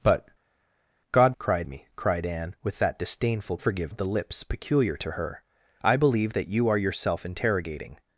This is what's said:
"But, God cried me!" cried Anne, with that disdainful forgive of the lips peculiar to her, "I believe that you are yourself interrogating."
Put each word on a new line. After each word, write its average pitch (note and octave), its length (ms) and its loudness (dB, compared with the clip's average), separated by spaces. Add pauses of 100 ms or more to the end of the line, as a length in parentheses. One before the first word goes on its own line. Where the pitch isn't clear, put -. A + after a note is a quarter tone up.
"But, G2 240 4 (840)
God B2+ 260 6
cried F2 280 0
me!" C#2 200 -14 (100)
cried F2 280 0
Anne, E2+ 380 -6
with - 160 -4
that F#2 180 0
disdainful G#2+ 640 -2
forgive F#2 340 -2
of G#2 80 -12
the F#2+ 100 -2
lips G2 380 -2
peculiar A#2+ 540 0
to D#2+ 140 -6
her, - 300 -6 (400)
"I A#2 140 4
believe A#2 380 2
that E2+ 120 0
you A2+ 220 0
are G#2+ 100 2
yourself F#2+ 480 -2
interrogating." E2+ 720 -4 (200)